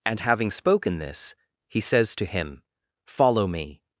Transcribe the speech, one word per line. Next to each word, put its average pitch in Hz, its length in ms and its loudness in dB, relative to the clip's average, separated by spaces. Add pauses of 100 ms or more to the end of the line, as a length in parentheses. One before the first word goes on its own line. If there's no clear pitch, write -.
And 110 140 -2
having 113 320 2
spoken 180 460 0
this, 73 380 -8 (320)
he - 120 -4
says 113 360 2
to 104 100 -4
him: 78 380 -6 (420)
Follow 117 420 2
me. 78 340 -8 (180)